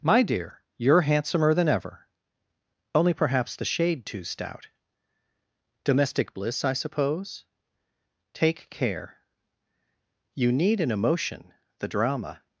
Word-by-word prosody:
"My 220 +11 +6
dear, 90 - -4
you're 145 +9 +6
handsomer 150 +1 +3
than 170 -1 +3
ever; 105 - -2 0.9
only 170 +3 +5
perhaps 135 -6 0
the - - -6
shade 170 -6 0
too 100 -4 -8
stout. 90 - -8 1.1
Domestic 140 0 +1
bliss, 115 +8 -3
I 130 - +2
suppose? 150 +6 -3 0.9
Take 160 0 0
care! - - -4 1.2
You 120 -1 +2
need 190 - +2
an 160 -7 +1
emotion, 120 - -1 0.3
the - - -4
drama... - - -2
150 Hz, 115 wpm, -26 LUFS, 130-170 Hz, 1.2 s, My